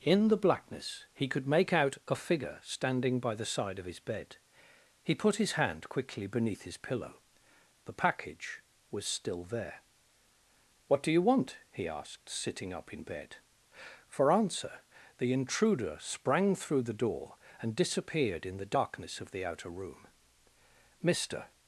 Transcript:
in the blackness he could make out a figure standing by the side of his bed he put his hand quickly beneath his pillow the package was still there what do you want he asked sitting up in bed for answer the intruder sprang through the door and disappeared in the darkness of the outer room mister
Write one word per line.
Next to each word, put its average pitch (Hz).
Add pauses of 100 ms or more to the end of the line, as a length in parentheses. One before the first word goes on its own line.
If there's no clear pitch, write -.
in 202
the 208
blackness -
he 139
could 131
make 151
out 143
a 135
figure 131
standing 127
by 120
the 110
side 101
of 92
his 90
bed - (680)
he 170
put 208
his 208
hand 90
quickly 123
beneath 113
his 90
pillow - (640)
the -
package - (260)
was 101
still 90
there 92 (1040)
what 139
do -
you 165
want 240 (120)
he 87
asked -
sitting -
up 82
in -
bed 73 (720)
for 143
answer - (400)
the 123
intruder 131
sprang 180
through -
the 117
door 78 (260)
and 113
disappeared 135
in 92
the 98
darkness 101
of 90
the 92
outer 85
room 87 (960)
mister - (180)